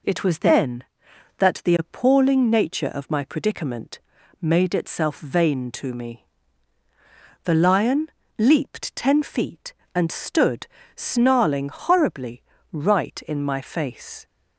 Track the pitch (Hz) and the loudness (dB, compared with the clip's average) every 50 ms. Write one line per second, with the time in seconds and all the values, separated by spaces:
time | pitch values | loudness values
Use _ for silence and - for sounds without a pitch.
0 | _ - 185 - - 190 165 - - 165 320 247 156 127 120 123 - _ _ _ | _ -4 -4 -2 -2 -2 -2 2 2 4 4 4 2 0 -4 -8 -12 _ _ _
1 | _ _ - - - _ _ _ 190 185 175 - _ 180 175 160 165 _ - - | _ _ -20 -20 -20 _ _ _ 2 2 2 0 _ 2 2 2 0 _ -8 0
2 | - 254 269 269 262 269 269 262 254 226 226 226 190 165 - - 156 - - 143 | 2 4 4 4 4 4 2 2 2 2 2 2 0 0 -4 -4 -6 -4 -4 -6
3 | 139 _ 147 143 143 _ - 156 - 214 202 - 165 135 120 117 - - - - | -4 _ -4 -4 -4 _ -8 -4 -2 -2 -4 -2 -6 -6 -6 -6 -10 -12 -18 -20
4 | _ _ _ _ _ _ _ _ - 156 165 175 185 180 196 180 - - - - | _ _ _ _ _ _ _ _ 0 2 4 4 4 2 0 -2 -4 -4 -4 -2
5 | 160 151 143 - 151 139 135 175 170 156 143 131 123 123 - - - 131 120 120 | -2 -2 -2 -6 -12 -2 0 2 2 2 0 -2 -4 -6 -8 -8 -8 -8 -6 -6
6 | 120 117 117 - _ _ _ _ _ _ _ _ _ _ _ _ _ _ _ _ | -8 -10 -12 -14 _ _ _ _ _ _ _ _ _ _ _ _ _ _ _ _
7 | _ _ - - - - _ _ _ 175 165 160 170 180 185 196 214 240 269 294 | _ _ -20 -20 -20 -20 _ _ _ 0 2 4 4 4 4 4 2 2 0 0
8 | 311 - _ _ _ _ _ - 214 247 311 233 143 _ - - - - _ - | -2 -4 _ _ _ _ _ 0 4 4 4 4 2 _ -10 -12 -12 -12 _ -4
9 | - 262 285 302 285 - - 254 180 113 170 _ _ - _ _ _ _ _ 175 | 0 2 2 2 0 -2 -4 -4 -4 -4 -6 _ _ -20 _ _ _ _ _ -2
10 | 170 160 - - - - - 330 262 151 120 120 - _ _ - - _ _ - | -2 -2 -4 -8 -12 -4 0 2 2 2 0 -4 -10 _ _ -20 -20 _ _ -14
11 | - - - 240 240 262 262 254 220 160 139 139 139 139 - - - - 359 370 | -12 -4 0 2 2 4 4 4 2 2 0 -2 -4 -6 -8 -8 0 2 2 2
12 | 320 208 _ - 127 117 120 - _ _ _ _ _ _ - 151 143 190 208 170 | 2 0 _ -6 -10 -10 -10 -12 _ _ _ _ _ _ -8 -2 0 2 2 2
13 | 123 - _ - - - 151 147 143 143 139 135 135 - - 170 151 131 117 - | 0 -4 _ -14 -8 -6 -4 -2 -2 -2 -4 -4 -6 -6 -6 -6 -6 -6 -8 -12
14 | - - - - - _ _ _ _ _ _ | -18 -18 -18 -18 -20 _ _ _ _ _ _